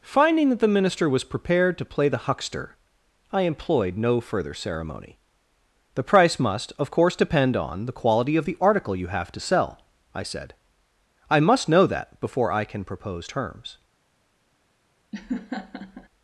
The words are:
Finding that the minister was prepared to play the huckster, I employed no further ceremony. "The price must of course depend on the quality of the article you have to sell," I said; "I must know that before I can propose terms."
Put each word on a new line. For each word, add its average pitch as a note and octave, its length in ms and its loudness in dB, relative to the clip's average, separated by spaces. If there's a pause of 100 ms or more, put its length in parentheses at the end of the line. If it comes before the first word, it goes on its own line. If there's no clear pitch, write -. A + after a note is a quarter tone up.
Finding D#4 480 2
that B3 100 0
the A3+ 80 2
minister F#3+ 400 2
was C3 160 2
prepared F3 540 0
to B2+ 80 -8
play C#3+ 240 0
the B2+ 160 -4
huckster, - 520 -6 (540)
I G3 100 0
employed C#3 560 0
no A#2+ 220 2
further F2 340 -6
ceremony. D#2+ 680 -10 (760)
"The C3 80 -2
price F3 360 6
must A2 400 -2
of C#3+ 100 -2
course F3 260 2
depend C3+ 400 2
on F2 300 -4
the B2+ 120 -10
quality B2 380 2
of D#3 100 0
the F#3+ 140 -6
article F#3 360 2
you F2+ 120 -6
have F2+ 260 -6
to - 60 -12
sell," C3+ 400 -2 (360)
I F#2+ 80 -8
said; - 320 -12 (720)
"I D3+ 100 4
must F#3+ 300 4
know E3+ 160 6
that - 340 -6
before A2+ 320 -2
I G#2+ 140 0
can G#2 180 -10
propose F2+ 460 -10
terms." - 520 -10 (2500)